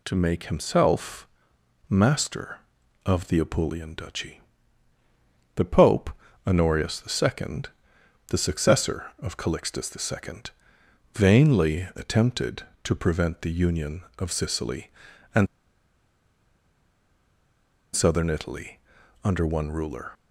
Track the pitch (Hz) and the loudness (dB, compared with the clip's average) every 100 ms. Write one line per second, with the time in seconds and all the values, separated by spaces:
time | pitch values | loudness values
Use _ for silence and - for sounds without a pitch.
0 | - 95 85 85 - 80 - 175 85 85 | -4 0 0 -2 -6 -8 -2 2 2 2
1 | - - - _ _ _ _ _ _ 95 | -4 -16 -20 _ _ _ _ _ _ 4
2 | 113 147 - - - - _ _ _ _ | 4 2 -4 -8 -12 -16 _ _ _ _
3 | - 90 - 85 76 - 80 82 80 - | -2 -2 2 0 0 -2 -2 -4 -10 -14
4 | - - - - _ _ _ _ _ _ | -12 -12 -12 -18 _ _ _ _ _ _
5 | _ _ _ _ _ - 175 - 143 104 | _ _ _ _ _ -4 2 6 6 6
6 | - - - _ - 90 82 78 78 - | -2 -14 -20 _ 0 4 4 2 -2 -6
7 | - - - - - 127 - _ _ _ | -8 -2 -2 -2 -8 -8 -10 _ _ _
8 | _ _ - 90 - - 113 - - - | _ _ -4 -2 -2 0 2 2 2 -8
9 | - - - - - 78 - - - - | -12 -12 -12 -6 -4 -4 -6 -8 -10 -8
10 | - - - 87 - _ _ _ _ _ | -8 -8 -10 -12 -14 _ _ _ _ _
11 | _ - 95 113 151 113 80 78 92 - | _ 2 6 8 8 6 2 0 -8 -12
12 | - 110 120 - 60 - - _ - - | -2 2 2 0 -6 -8 -18 _ -4 0
13 | 95 85 85 82 85 82 87 82 73 82 | 0 2 0 -2 -6 0 0 0 -4 -10
14 | - - 90 - 76 - 58 67 - _ | -16 -10 -6 -4 -4 -4 -6 -8 -12 _
15 | - - _ 113 98 _ _ _ _ _ | -20 -20 _ 0 0 _ _ _ _ _
16 | _ _ _ _ _ _ _ _ _ _ | _ _ _ _ _ _ _ _ _ _
17 | _ _ _ _ _ _ _ _ _ - | _ _ _ _ _ _ _ _ _ 0
18 | 90 82 82 76 - 67 - - _ _ | 2 2 0 -2 -6 -12 -14 -20 _ _
19 | _ _ 104 87 82 80 76 78 78 62 | _ _ -2 0 0 0 -2 -4 -6 -8
20 | - - _ | -14 -18 _